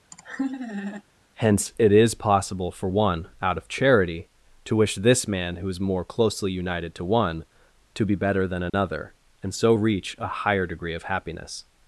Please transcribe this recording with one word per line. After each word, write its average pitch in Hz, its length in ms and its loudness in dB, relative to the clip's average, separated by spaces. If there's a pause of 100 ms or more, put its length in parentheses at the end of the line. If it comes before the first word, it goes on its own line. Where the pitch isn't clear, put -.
(1400)
Hence 107 420 2
it 110 140 6
is 110 220 6
possible 98 580 0
for - 160 -8
one, 92 400 0 (160)
out 92 160 0
of - 120 -12
charity, 92 580 2 (380)
to 117 100 0
wish 110 200 4
this 117 340 2
man 90 280 -2
who 95 120 -6
is 90 100 -6
more 95 240 0
closely 104 480 0
united 87 440 -4
to 90 100 -8
one, 90 400 0 (500)
to 113 100 0
be 98 100 2
better 95 340 0
than 90 140 -4
another, 87 500 -2 (280)
and 95 140 -6
so 117 180 4
reach 107 460 2
a 104 100 -6
higher 98 380 0
degree 85 300 -8
of 85 80 -10
happiness. - 600 -8 (220)